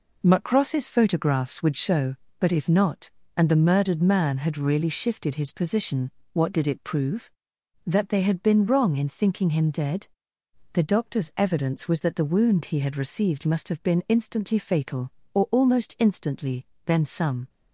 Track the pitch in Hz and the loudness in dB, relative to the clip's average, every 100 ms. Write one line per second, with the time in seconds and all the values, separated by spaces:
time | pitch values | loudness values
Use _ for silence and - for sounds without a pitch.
0 | _ _ 180 185 - 262 277 311 - - | _ _ 2 2 2 0 2 -4 -2 0
1 | 220 156 151 135 127 - 160 143 - 165 | 2 2 0 -2 -2 -2 -2 -2 0 0
2 | 131 135 - _ 180 165 151 170 196 - | -2 -6 -16 _ 0 0 2 2 2 -2
3 | - - - - 160 156 160 190 190 160 | -16 -20 -8 0 2 4 4 4 2 0
4 | 180 196 151 135 156 147 143 147 160 - | 2 2 0 -2 -4 -2 -2 0 -2 -2
5 | 240 220 151 147 147 - 170 214 - 131 | -4 -4 -6 -4 -8 -4 -4 -2 -2 -4
6 | 127 - - 170 165 165 147 135 - 151 | -4 -10 -8 -2 -2 0 -2 -4 -4 -4
7 | 135 214 - _ _ _ _ _ - 190 | -2 -4 -10 _ _ _ _ _ -2 -2
8 | 208 202 190 185 214 214 202 269 220 139 | 0 0 0 0 2 2 2 2 2 0
9 | 143 - 202 185 180 156 156 151 143 185 | -2 0 -2 0 0 2 0 0 -4 -4
10 | - _ _ _ _ - - - 156 208 | -8 _ _ _ _ -20 -4 -2 2 0
11 | - 233 160 - 196 165 131 131 - 165 | 0 -4 -4 -2 0 0 -2 -4 -2 0
12 | 170 165 147 180 233 190 - 151 139 139 | 0 -2 0 2 2 2 0 -2 -2 -2
13 | 135 - 202 143 156 165 - 165 - 170 | -4 -2 -2 0 -2 -2 -2 -4 0 0
14 | - 226 - 226 196 220 - 165 135 131 | 2 -2 0 -6 -2 -2 0 -2 -2 -6
15 | 127 - - 196 196 247 262 247 - - | -8 -12 -4 -2 2 2 4 2 -2 0
16 | 220 - 151 135 139 127 - _ - 165 | 0 0 -6 -4 -4 -6 -8 _ -2 0
17 | 147 - 160 127 127 _ _ | 0 0 -2 -2 -8 _ _